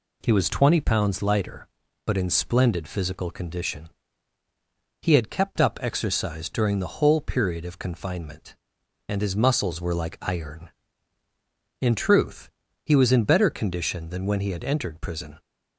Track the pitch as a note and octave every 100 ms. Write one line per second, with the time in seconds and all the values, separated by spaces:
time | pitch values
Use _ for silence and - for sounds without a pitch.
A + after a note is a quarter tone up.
0 | _ _ - G#2 - - C#3+ E3+ - A2
1 | G#2 G2 G#2 G#2 F#2 - - _ _ _
2 | - G2 F#2 - - A#2 C3 F2+ D2+ -
3 | F2 - F2 - E2+ F2 - D2+ D#2+ _
4 | _ _ _ _ _ _ _ _ _ _
5 | - C#3+ A2 - G3 - C3 - B2 -
6 | G#2+ - F2 D#2+ D#2+ - G#2+ G2+ F#2 -
7 | D3 D#3 - B2+ G2 E2 F2 - F2+ E2+
8 | F#2+ F2+ D#2 - - - _ _ _ _
9 | - G#2 G#2 F#2+ B2+ - F#2+ D#2+ F2 E2+
10 | E2 - - F2 D#2 D#2 E2+ _ _ _
11 | _ _ _ _ _ _ _ _ B2+ A2+
12 | - G3 D2+ - - _ _ _ - C#3+
13 | B2 B2 G#2+ F3+ G3+ - G#2 F2 - E2+
14 | E2 F#2 F#2+ G2+ G2 E2+ - D3 F2 D#2
15 | - D#2+ D#2+ D2+ _ _ _